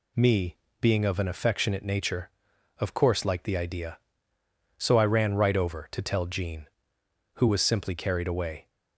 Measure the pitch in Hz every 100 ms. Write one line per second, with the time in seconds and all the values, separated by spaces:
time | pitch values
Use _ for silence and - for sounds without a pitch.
0 | _ 120 123 107 90 - _ _ 117 110
1 | 104 92 92 87 117 107 - 98 101 101
2 | - 90 92 _ _ _ _ _ 107 -
3 | 135 104 101 90 - 92 87 87 82 -
4 | _ _ _ _ _ _ _ _ - 120
5 | 107 110 107 101 101 95 87 82 76 -
6 | - 98 87 95 85 80 76 _ _ _
7 | _ _ _ - 120 101 - 107 - 87
8 | 98 90 87 87 85 78 _ _ _